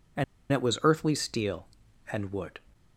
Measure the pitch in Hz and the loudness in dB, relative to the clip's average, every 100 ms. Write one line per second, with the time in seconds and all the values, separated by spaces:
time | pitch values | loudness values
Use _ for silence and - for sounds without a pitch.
0 | _ - 135 _ - 139 123 113 151 160 | _ -6 -6 _ 0 2 2 4 4 4
1 | 156 147 - 117 104 85 - _ - _ | 0 -2 -2 -2 -2 -4 -10 _ -20 _
2 | - 113 98 98 82 - _ _ _ | -8 -6 -4 -6 -8 -14 _ _ _